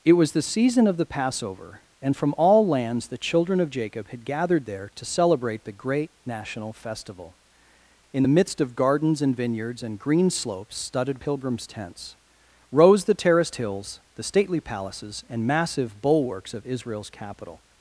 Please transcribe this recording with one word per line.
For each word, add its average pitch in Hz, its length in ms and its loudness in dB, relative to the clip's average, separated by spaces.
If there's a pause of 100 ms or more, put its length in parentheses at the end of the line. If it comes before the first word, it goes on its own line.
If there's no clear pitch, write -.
It 165 100 8
was 170 180 6
the 160 100 0
season 233 460 4
of 185 100 2
the 165 80 0
Passover, 104 760 -8 (200)
and 135 160 0
from 147 180 0
all 202 300 6
lands 120 440 -2
the 123 100 -10
children 175 400 0
of 170 100 2
Jacob 113 380 -8
had 117 180 -14
gathered 151 400 0
there 101 300 -10
to - 100 -16
celebrate 123 580 0
the 113 80 -12
great 135 380 -4 (160)
national 110 480 -8
festival. 95 600 -12 (760)
In 135 120 0
the 131 80 4
midst 165 320 2
of 123 160 -2
gardens 147 440 2
and 135 140 2
vineyards, 117 480 -4
and 110 160 -8
green 170 320 2
slopes 104 480 -8
studded 131 400 -4
pilgrims' 131 480 -4
tents, - 500 -14 (540)
rose 180 360 8
the 214 100 2
terraced 170 400 2
hills, 101 460 -8 (120)
the 113 100 -10
stately 180 360 0
palaces, 104 680 -10
and 113 200 -4
massive 139 520 -2
bulwarks 127 540 0
of 104 100 -10
Israel's 117 460 -8
capital. 101 520 -16 (180)